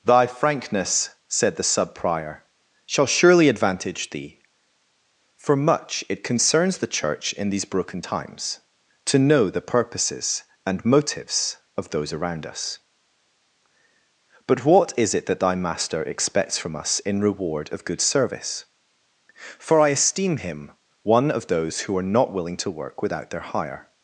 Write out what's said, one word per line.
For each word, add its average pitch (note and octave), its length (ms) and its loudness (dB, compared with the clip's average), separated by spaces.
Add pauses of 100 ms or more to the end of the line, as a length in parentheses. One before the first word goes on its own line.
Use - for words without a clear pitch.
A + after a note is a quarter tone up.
"Thy B2 220 6
frankness," B2 840 -2 (160)
said G2+ 300 0
the F#2 60 -4
Sub - 300 -2
Prior, D#2+ 500 -4 (420)
"shall C#3+ 200 2
surely F3 440 6
advantage F#2+ 600 -2
thee; D2 320 -12 (920)
for C#3+ 220 2
much - 500 0
it - 160 -4
concerns E3 540 2
the - 100 -2
Church - 460 -4
in G2+ 160 -4
these G2 160 -2
broken F2+ 360 -4
times - 600 -8 (480)
to - 100 2
know C3+ 320 6
the - 120 -4
purposes - 840 -2 (240)
and F#2+ 180 -4
motives - 720 0 (220)
of - 120 -8
those D2+ 220 -4
around E2 320 -6
us. - 340 -10 (1700)
But B2+ 200 2
what F3 340 6
is G#2+ 160 2
it F2 120 0
that F#2 120 0
thy F#2 160 2
master E2+ 480 -4
expects - 560 -4
from D#2+ 180 -8
us - 260 -4
in G2+ 200 -2
reward F2+ 500 -2
of - 140 -10
good F2 160 -6
service? - 640 -2 (960)
for D#3+ 200 2
I D3+ 100 6
esteem D#3 500 0
him D2+ 340 -10 (300)
one A#2+ 280 4
of - 180 -4
those D#2+ 320 0
who G2 160 -4
are F#2 120 -2
not A2 240 2
willing F2 240 -4
to G2+ 140 -6
work D2+ 300 -10
without E2+ 300 -4
their E2+ 140 -8
hire." D2 460 -8 (120)